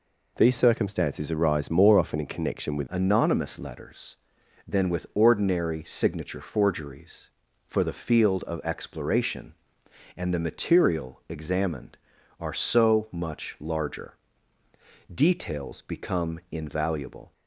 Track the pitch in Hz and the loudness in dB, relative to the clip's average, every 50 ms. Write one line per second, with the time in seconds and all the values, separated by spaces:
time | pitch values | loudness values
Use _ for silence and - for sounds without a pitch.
0 | _ _ _ _ _ _ _ - 107 127 127 - - 120 113 - 107 92 - - | _ _ _ _ _ _ _ 4 4 4 6 6 4 4 4 4 0 -2 0 0
1 | 85 73 - - 78 71 82 78 80 78 76 76 71 - 82 87 98 107 107 95 | 0 0 0 -4 -4 -2 0 2 2 2 2 0 0 0 4 6 8 8 8 6
2 | 82 - - 78 76 - - - 80 71 - - - - 73 73 71 - 92 92 | 4 2 -4 -6 -4 -6 -4 -4 -2 -4 -4 -4 -4 -4 -2 -2 -4 -4 -2 -2
3 | 92 95 101 110 143 175 233 131 78 - - - 69 69 62 - 57 - - - | 2 2 2 2 2 2 0 -2 -2 -6 -8 -10 -10 -10 -10 -12 -16 -18 -18 -18
4 | - - - _ _ _ _ _ _ _ _ _ _ - 95 98 92 90 85 82 | -18 -18 -18 _ _ _ _ _ _ _ _ _ _ -2 0 0 2 2 0 -2
5 | - - _ 104 110 120 117 104 101 95 92 85 85 82 80 80 76 - - - | -4 -4 _ 4 6 6 6 4 2 0 0 0 0 -2 -4 -4 -6 -6 -4 0
6 | - 95 80 82 73 - - 73 - - - 107 101 101 90 - 76 71 67 69 | 0 0 0 -2 -8 -8 -10 -12 -14 -4 0 2 2 2 0 -2 -10 -10 -12 -14
7 | 80 - - - - _ _ _ _ _ _ _ _ _ - 101 90 82 80 - | -18 -20 -20 -20 -20 _ _ _ _ _ _ _ _ _ -2 0 0 0 -4 -8
8 | - - 117 117 110 101 95 92 - - 85 80 - 82 80 - - - - 80 | -2 0 4 4 4 4 2 0 -4 -6 -6 -4 -4 -4 -6 -6 -8 -10 -8 -6
9 | 73 76 95 123 117 - - 65 57 58 - _ _ _ _ _ _ _ _ - | -2 0 0 0 0 -2 -8 -8 -12 -14 -20 _ _ _ _ _ _ _ _ -20
10 | - - - - 90 90 87 85 82 80 - - - - 165 180 160 104 82 76 | -20 -20 -10 -6 -2 -2 -2 0 -2 -4 -4 -6 0 4 4 6 6 4 2 0
11 | 65 64 - _ _ - 85 76 78 80 92 95 98 92 78 64 58 - - _ | -4 -10 -14 _ _ -12 -10 -10 -4 -2 0 0 0 0 -2 -6 -10 -14 -20 _
12 | _ _ _ _ _ _ _ _ 82 78 78 - - - - 120 113 110 110 110 | _ _ _ _ _ _ _ _ -8 -6 -4 -4 -4 2 2 4 4 4 4 2
13 | 107 - - 85 85 82 76 - - - - _ 71 80 80 78 78 73 - - | 0 -4 -6 -6 -6 -6 -6 -8 -12 -14 -12 _ -6 -4 -2 -2 -2 -4 -6 -10
14 | 50 50 _ _ _ _ _ _ _ _ _ _ _ _ _ _ _ - - - | -14 -14 _ _ _ _ _ _ _ _ _ _ _ _ _ _ _ -20 -20 -20
15 | _ - 85 87 139 180 175 175 - - 76 73 67 64 60 - _ - 87 - | _ -14 0 2 2 2 2 0 -4 -6 -6 -6 -6 -8 -10 -14 _ -10 -8 -8
16 | - - 95 87 85 82 82 82 _ _ - 80 78 73 73 78 78 80 80 76 | -4 -2 -2 -2 0 -2 -4 -8 _ _ -6 -6 -6 -4 -2 -2 0 0 -2 -4
17 | 67 58 50 58 55 - _ _ _ | -4 -8 -12 -16 -18 -18 _ _ _